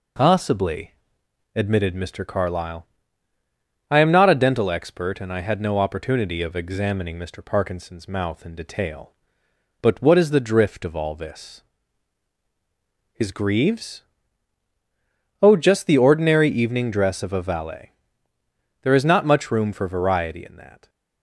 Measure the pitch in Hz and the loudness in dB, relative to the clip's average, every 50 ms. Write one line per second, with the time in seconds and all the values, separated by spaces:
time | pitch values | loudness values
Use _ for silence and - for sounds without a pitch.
0 | _ _ _ - 131 165 185 180 - - 135 98 98 85 78 - 85 _ _ _ | _ _ _ 2 4 4 4 2 2 -2 -2 -2 -2 -4 -4 -8 -12 _ _ _
1 | _ _ _ _ _ _ _ _ _ _ _ 110 104 104 110 107 98 95 87 92 | _ _ _ _ _ _ _ _ _ _ _ -4 -2 0 0 0 0 0 -4 -6
2 | 92 - - - 95 - - 98 90 87 87 85 85 82 82 82 - _ _ _ | -8 -8 -8 -10 -10 -6 -4 -2 -2 -2 -2 -4 -6 -6 -10 -14 -16 _ _ _
3 | _ _ _ _ _ _ _ _ _ _ _ _ _ _ _ _ _ _ 147 151 | _ _ _ _ _ _ _ _ _ _ _ _ _ _ _ _ _ _ 2 4
4 | 156 160 165 185 196 196 165 127 127 131 131 120 104 92 85 85 - - _ - | 4 6 6 6 6 6 4 4 2 0 2 0 -2 -2 -2 -4 -6 -12 _ -6
5 | 90 90 98 - 98 92 92 92 90 107 107 101 104 107 104 101 98 95 - - | -6 -6 -6 -6 -10 -8 -8 -8 -4 -4 -4 -4 -2 -2 0 0 0 0 -2 -6
6 | - - 131 127 107 87 85 85 85 80 82 90 85 85 92 95 101 101 101 95 | -4 -2 -2 -2 -2 -4 -4 -4 -4 -4 -6 -8 -8 -6 -6 -4 -4 -2 -4 -4
7 | 87 85 82 85 87 - - - - - - 101 98 - 95 87 - - 92 85 | -6 -8 -8 -10 -12 -14 -14 -20 -10 -2 -2 -2 -2 -2 -8 -12 -12 -16 -18 -18
8 | - - 95 95 90 85 80 _ - 85 85 80 80 - - - 98 80 73 - | -14 -8 -6 -6 -6 -6 -8 _ -14 -16 -14 -14 -14 -10 -6 -4 -4 -4 -6 -12
9 | - _ _ _ _ _ _ _ _ _ _ _ _ _ _ _ - - - - | -18 _ _ _ _ _ _ _ _ _ _ _ _ _ _ _ 0 0 0 2
10 | 123 143 175 180 170 147 147 143 123 110 110 113 107 98 - - - 87 80 82 | 2 4 4 4 4 2 0 0 0 2 2 2 2 2 -2 -10 -12 -8 -8 -6
11 | 78 78 78 80 82 78 - - - - - - _ _ _ _ _ _ _ _ | -6 -6 -8 -10 -12 -14 -14 -18 -20 -20 -20 -20 _ _ _ _ _ _ _ _
12 | _ _ _ _ _ _ _ _ _ _ _ _ _ _ _ _ _ _ _ _ | _ _ _ _ _ _ _ _ _ _ _ _ _ _ _ _ _ _ _ _
13 | _ _ _ _ 117 98 - - 104 101 101 110 135 190 233 220 - - - - | _ _ _ _ -6 -6 -4 -4 -2 0 2 2 2 0 0 -4 -10 -16 -18 -20
14 | _ _ _ _ _ _ _ _ _ _ _ _ _ _ _ _ _ _ _ _ | _ _ _ _ _ _ _ _ _ _ _ _ _ _ _ _ _ _ _ _
15 | _ _ _ _ _ _ _ _ 196 208 214 165 139 170 196 - - - 139 131 | _ _ _ _ _ _ _ _ 6 6 6 6 4 2 2 2 2 2 4 6
16 | 120 135 151 156 160 160 156 156 156 151 - 117 117 113 123 123 123 120 101 101 | 6 6 4 4 4 2 4 4 2 2 2 0 -2 0 -2 -4 -4 -2 0 0
17 | 98 95 92 - - 90 98 92 85 92 87 80 80 80 78 - - _ _ _ | 0 0 0 -4 -8 -6 -6 -6 -4 -4 -6 -6 -6 -10 -12 -14 -18 _ _ _
18 | _ _ _ _ _ _ _ _ _ _ _ _ _ _ _ _ _ 131 135 135 | _ _ _ _ _ _ _ _ _ _ _ _ _ _ _ _ _ 2 2 4
19 | 131 156 175 202 - 151 147 143 - - 117 110 107 104 101 - 101 87 90 90 | 4 4 2 2 4 2 2 2 2 -2 -2 0 0 -2 -2 -4 -6 -4 -2 -2
20 | 90 95 95 90 85 82 78 87 82 - 82 - 69 67 - _ _ _ _ _ | 0 0 0 0 -2 -4 -8 -12 -16 -18 -20 -20 -20 -20 -20 _ _ _ _ _
21 | _ _ _ _ | _ _ _ _